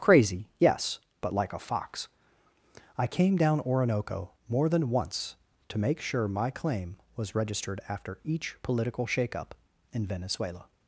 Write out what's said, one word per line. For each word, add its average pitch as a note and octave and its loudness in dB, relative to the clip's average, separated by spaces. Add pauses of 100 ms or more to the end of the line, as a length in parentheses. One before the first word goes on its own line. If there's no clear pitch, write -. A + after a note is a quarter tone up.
"Crazy, G#2+ 6
yes, - 4 (220)
but G#2 -2
like G2 0
a F2 -8
fox. - -6 (920)
I B2+ 0
came F#3 2
down D#3 4
Orinoco A2 0 (180)
more C3 2
than D#3+ 0
once - -2 (340)
to - -4
make A#2 0
sure A#2 -2
my G2+ -2
claim G#2 -4 (180)
was A2 -6
registered G#2 -2
after G2 -8
each D#3+ -6
political A#2+ -2
shakeup - -4 (420)
in A2 -2
Venezuela. F2+ -6 (200)